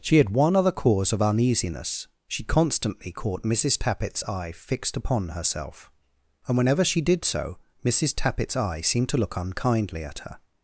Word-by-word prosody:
She 160 Hz, -, +5 dB
had 140 Hz, -10 st, +6 dB
one 145 Hz, -, +4 dB
other 190 Hz, -1 st, +5 dB
cause 100 Hz, -, +2 dB
of -, -, -1 dB
uneasiness. 105 Hz, -4 st, +1 dB, 0.2 s
She -, -, -4 dB
constantly 125 Hz, -, 0 dB
caught 90 Hz, +3 st, -6 dB
Missus 115 Hz, +4 st, +3 dB
Tappitt's -, -, -3 dB
eye 90 Hz, -4 st, -6 dB
fixed 80 Hz, -5 st, -4 dB
upon 90 Hz, -4 st, -2 dB
herself, 85 Hz, 0 st, -4 dB, 0.6 s
and 125 Hz, -1 st, +1 dB
whenever 135 Hz, +8 st, +4 dB
she 165 Hz, -, +2 dB
did 175 Hz, +2 st, +2 dB
so -, -, -1 dB, 0.3 s
Missus 125 Hz, +4 st, +2 dB
Tappitt's -, -, -2 dB
eye 80 Hz, 0 st, -2 dB
seemed 120 Hz, +8 st, +2 dB
to -, -, 0 dB
look 105 Hz, -6 st, -1 dB
unkindly 95 Hz, -1 st, -2 dB
at 75 Hz, -, -11 dB
her. -, -, -15 dB
115 Hz, 170 wpm, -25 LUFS, 90-135 Hz, 0.6 s, had